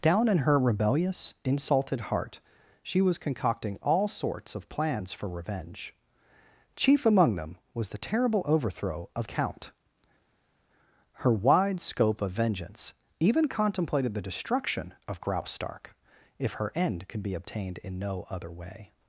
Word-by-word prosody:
Down 190 +9 +5
in 200 -5 +4
her 145 +1 +5
rebellious, 130 - +2
insulted 135 -1 +1
heart - - -3 0.4
she 185 - +1
was 185 -3 +3
concocting 115 -7 -2
all 175 +8 +3
sorts 205 - -5
of - - -8
plans 125 -12 -2
for 105 - -6
revenge. 85 -1 -8 0.8
Chief 280 0 +5
among 185 - +7
them 80 0 -8 0.2
was 115 -4 -3
the 105 - -9
terrible 220 - +1
overthrow 145 - -1
of - - -3
Count. - - -4 1.5
Her 125 - +4
wide 180 - +4
scope 110 -10 +2
of 95 -2 -2
vengeance 105 -5 -1 0.3
even 240 - +5
contemplated 175 - 0
the 105 - -2
destruction 95 -2 -2
of - - -7
Graustark - - -4 0.4
if - - -3
her - - -3
end 90 +3 -1
could 110 -3 -7
be 100 -2 -3
obtained 95 +1 -6
in 95 0 -9
no 95 -1 -5
other 90 -3 -7
way. 90 +4 -13
115 Hz, 140 wpm, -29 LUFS, -, 1.5 s, among